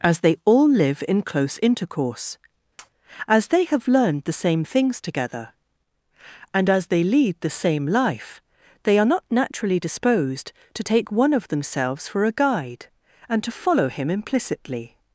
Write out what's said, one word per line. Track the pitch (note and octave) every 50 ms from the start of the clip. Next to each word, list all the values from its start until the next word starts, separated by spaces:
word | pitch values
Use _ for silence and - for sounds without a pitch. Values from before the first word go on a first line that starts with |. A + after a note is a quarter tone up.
| -
As | E3+ E3 -
they | - E3 D#3+ - _
all | G#3 A3+ C4 D4+
live | D4+ C#4 G#3+ D#3 C3+ C#3+ - -
in | - F#3+ G3+
close | G3+ - - D3 C#3 C#3 - -
intercourse, | - A#3 B3 - - - - D#3+ C3+ B2 A2+ - - - - _ _ _ _ _ _ _ _ - - _ _ _ _ _ - - -
as | - A3 A3 G#3
they | - E4+ F4+ F4+
have | - D4+ B3+ - -
learned | B3 C4+ B3 F#3 D3 C#3+ -
the | - D#3+
same | - - F3 E3 D#3+ D#3
things | - - C4 C4 C4 B3 -
together, | - E3+ - C#3+ B2+ A#2+ - A#2+ A2 G#2 _ _ _ _ _ _ _ _ _ _ _ _ _ _ - - - - - _
and | - F#3+ F#3+ F#3
as | F#3+ F#3+ F3 _
they | F#3+ E3+
lead | E3+ F#3 A#3 D4 C#4+ G3+ E3+ _
the | - D#3
same | - - - F3+ D#3 D3 C#3+
life, | D3 F#3 B3 C4+ G#3 B2+ G2+ - - - - _ _ _ _ _ _ _ _
they | _ G#3+ G3+ G#3
are | G#3
not | A#3 E4 F#4 _ _
naturally | A#3 A#3 C4 - - - - G3+ F#3 F3+
disposed | - - - - - B3 A#3+ G3 C#3+ C3 C3 C3 - - _ _ _ _ _
to | - G3+
take | - A3+ A#3 A3 -
one | G#3 G#3+ C4 D4+
of | D4+ A#3+ - -
themselves | D#3+ D3 C#3 - - C#3+ C3 B2+ C3 D#3+ -
for | - - G3 G#3
a | A3
guide, | A3+ - C#4+ C#4 B3+ F3 C3+ B2 A#2+ _ - _ _ _ _ _ _ _ - -
and | A3+ A3 A3
to | A#3+
follow | - - - F#4 E4+ B3 D3+ C3+
him | - - C3+ D3+
implicitly. | F3+ G#3 G#3+ - C4+ B3+ - - - - _ - C3 A#2 A2+ - _ _ _ _